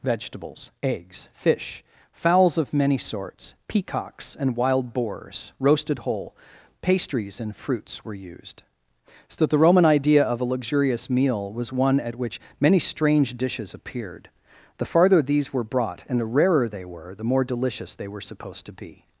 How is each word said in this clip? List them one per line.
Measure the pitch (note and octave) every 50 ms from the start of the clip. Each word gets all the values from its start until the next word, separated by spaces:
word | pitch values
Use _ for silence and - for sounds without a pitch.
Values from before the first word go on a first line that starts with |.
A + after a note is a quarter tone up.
| -
Vegetables, | C3 A#2+ A2 - - - G2 F2 D#2 C#2 - - - _ _
eggs, | - C3+ A#2+ F2 F2 F#2 - - - - _
fish, | _ - E3+ C3 - - - - - _ _ _ _ _ _
fowls | _ - - E3+ F3 F#3 F#3+ F3 -
of | E3+ C#3+ - -
many | C#3+ C#3 C#3 C#3
sorts, | B2+ - - - G2+ F#2+ F#2 _ - - - - _ _
peacocks, | - - G#3 F3+ - - B2 F#2+ G2 _ - - - - -
and | C#3+ C3 A#2+
wild | A#2 B2 C3 C3 C3+ B2+ B2 A#2
boars | C3 A#2+ G#2+ F#2+ - - - - - - - _ _
roasted | C3+ C#3 D3+ D3 - - C#3+ -
whole, | - C3 A2+ G2+ F2 F2+ _ _ - - - - _ _ _ _
pastries | - F#3 F#3+ F#3 - - - A#2+ G#2 G2 - -
and | A2+ G#2+ G2+
fruits | - - - C3 G#2+ - - - - _
were | A2+ G#2
used; | G2 F#2+ F2 E2+ F2+ - - - - _ _ _ _ _ _ _ _ _ _ - - _
so | _ - -
that | D#3+ D3
the | -
Roman | C#3+ D#3 E3 F#3 F3+ E3+
idea | D#3+ D3+ D3 C3+ D3+ D3+ C#3+ C#3
of | A2 A#2+ A#2+
a | B2+
luxurious | B2 B2+ C3 A#2+ - D3 C#3+ C#3+ C3+ B2 A#2 - -
meal | B2 B2+ C3+ C3+ A#2+ G#2 G2+ G2 A2
was | A#2 A#2+ -
one | C3 B2+ C3 C3+ C3+ C3+
at | A2+ A#2+ A#2
which | A#2+ B2+ A2+ - - - - - _
many | - D#3 G3 F3
strange | - - - - D#3 D3+ D3+ D3+ C#3 A#2 B2+
dishes | A#2 B2+ B2+ - - G#2+ F#2 -
appeared. | F#2 _ - - B2 A2 F2+ F2 - - - _ _ _ _ - - - _ _
The | - -
farther | - - E3 F3 F#3+ F#3+ E3+
these | C3 B2 C#3+ D3 C#3 - -
were | B2+ A2+
brought | A2 - B2+ A#2 F#2+ F2 - - -
and | B2+ A#2+
the | A#2
rarer | A2 A#2 C3+ E3 F#3+ F3 C#3+ A#2+
they | A2 G2+ F#2+ F#2
were, | F2+ F2 E2 D#2+ F2+ G2
the | G2 A2
more | A#2 C3 C3 C3
delicious | B2+ B2+ A#2+ B2+ B2+ - - F#2+ - -
they | - G#2
were | G2+ G2+ G2+
supposed | - - G#2+ _ - G2 F2+ - -
to | -
be. | F#2+ - G#2 E2+ D#2+ _ _ _ _ _